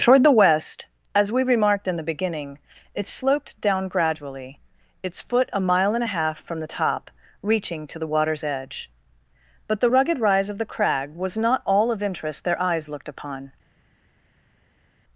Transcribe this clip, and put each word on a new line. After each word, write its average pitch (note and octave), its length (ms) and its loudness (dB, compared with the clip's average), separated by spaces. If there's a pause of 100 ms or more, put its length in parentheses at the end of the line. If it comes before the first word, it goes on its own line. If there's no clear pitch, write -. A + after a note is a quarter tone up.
Toward B3+ 220 6
the D4 80 6
west, F3+ 560 4 (260)
as G#3 180 2
we B3+ 120 0
remarked G#3+ 440 0
in F3+ 80 -2
the E3+ 60 -4
beginning, D3+ 560 -6 (380)
it G#3 120 -4
sloped - 540 0
down F#3+ 260 0
gradually, C#3+ 720 -4 (440)
its F3+ 180 -6
foot B3 320 0
a G3+ 80 0
mile F#3 320 2
and A#3+ 100 -2
a A#3 40 -2
half D#3+ 340 -2
from D#3+ 220 -6
the D3+ 60 -6
top, - 440 -2 (320)
reaching G3+ 460 -2
to D#3+ 100 -12
the D#3+ 80 -4
water's D#3 380 0
edge. C3+ 440 -6 (800)
But G#3+ 140 -2
the A#3+ 100 4
rugged C4+ 300 4
rise G3 320 2
of G3+ 80 -8
the A3 80 -2
crag D3+ 480 -2
was F#3 240 -2
not A#3 260 2
all G#3 260 2
of G#3 120 -2
interest F3 420 -4
their F3 160 0
eyes E3 300 -2
looked D3 180 -10
upon. C#3 440 -10 (1600)